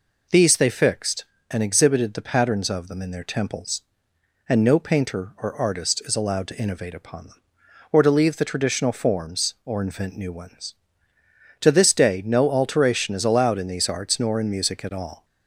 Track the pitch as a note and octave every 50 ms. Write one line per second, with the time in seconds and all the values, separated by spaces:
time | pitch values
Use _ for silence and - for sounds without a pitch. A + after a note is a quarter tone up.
0 | _ _ _ _ _ _ - F3 F3+ D#3 - - C#3+ B2 - - D#3 B2 - -
1 | - - - - - _ _ _ _ _ - A#2 A2 G#2 G2 - D#3 C#3+ C3+ B2
2 | A#2+ G#2+ G#2 - - - - B2+ B2 A#2+ A2 G2+ F#2 - G2+ F2+ F2 F2+ F#2+ F#2
3 | F#2 F#2 F2+ F2+ F2 - - A#2+ G#2 - - - G2 - - - _ _ _ _
4 | _ _ _ _ _ _ _ _ _ - C3+ A2+ G#2+ A#2+ C#3 E3 - - E3 D3
5 | C3 - - G2 F#2 G#2 - - - G#2 - - C3 G#2+ F#2 F2 E2 - - -
6 | - - - A2+ G#2+ G2+ G2 F#2+ F#2+ - - - A2+ G2+ F#2 - F2+ F2 E2+ F2
7 | - - - E2+ F2 C#2+ - _ _ _ _ _ _ _ - - - _ - D#3
8 | C#3 D3 C#3+ D3 D#3 D#3+ D3 - D3+ - - C#3 C3+ B2+ - - C#3 B2+ - -
9 | - B2+ G2+ F2+ E2 D#2+ F2+ - - - - _ _ C3+ A2 G2+ G2 F#2 - -
10 | G2+ F#2 - G#2 F#2+ F2+ E2+ E2+ F2 F2+ _ _ - - _ _ _ _ _ _
11 | _ _ _ _ _ _ _ _ _ - - _ - D#3 C#3 F3 G3 - - -
12 | C#3+ A2 F#2 F#2+ G2 A2 A#2 A#2+ C#3 C#3+ C#3 C3 C3+ - - D#3 C#3+ B2+ A#2 -
13 | - - G2+ F#2+ G2 A2+ A2 B2 B2+ A#2+ G#2 G2 F2+ F#2 F#2 F2+ - - F2 F2
14 | G2+ - - - B2 A2 A2 A2+ A2 G#2+ G2+ F#2+ F#2 - F#2+ - - F#2+ F#2+ F#2+
15 | F2+ D#2 C#2+ - _ _ _ _ _